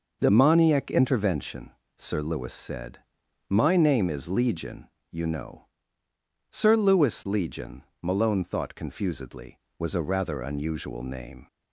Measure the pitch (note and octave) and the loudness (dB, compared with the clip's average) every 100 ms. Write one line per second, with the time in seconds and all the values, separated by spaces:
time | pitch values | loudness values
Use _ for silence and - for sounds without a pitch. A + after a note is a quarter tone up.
0 | _ _ C3 G#2+ C#3+ E3 E3 C#3+ - B2 | _ _ 4 6 6 6 6 2 0 2
1 | B2+ B2 G2 D#2+ - C2 A#1+ _ _ _ | 2 2 2 0 -6 -12 -16 _ _ _
2 | - E2 D2+ D#2 A#1+ - - C2 A#1+ - | -6 -4 -2 -4 -6 -10 -10 -10 -10 -16
3 | _ _ _ _ _ G2 C#3+ F#3 D#3 C3 | _ _ _ _ _ 2 4 4 4 4
4 | F2+ D2 D2 G2 B2 E2+ A#1+ A1 - _ | 0 -2 -2 0 0 -2 -8 -12 -16 _
5 | _ E2+ E2 D#2+ A1 - _ _ _ _ | _ -4 -2 -2 -6 -14 _ _ _ _
6 | _ _ _ _ _ - G#3+ A3+ G3 F#3+ | _ _ _ _ _ 0 2 4 4 4
7 | C3+ - F#2+ G#2 E2 - A#1+ C2 _ _ | 2 0 -2 0 0 -4 -10 -12 _ _
8 | F2 G2 A2 G2+ F2 F#2 C#2+ - D#2 - | -2 0 2 0 0 -4 -4 -6 -10 -4
9 | G2 D#2 C2 C2 A#1+ _ _ _ E2+ F#2 | -4 -4 -8 -12 -14 _ _ _ -2 -2
10 | D#2 F#2+ F2+ C#2+ B1+ C#2+ D#2 D#2 C#2+ A#1+ | 0 -2 -2 -4 -4 -4 -2 -4 -6 -8
11 | B1+ C2 B1 C2 C2 _ _ | -6 -8 -10 -16 -20 _ _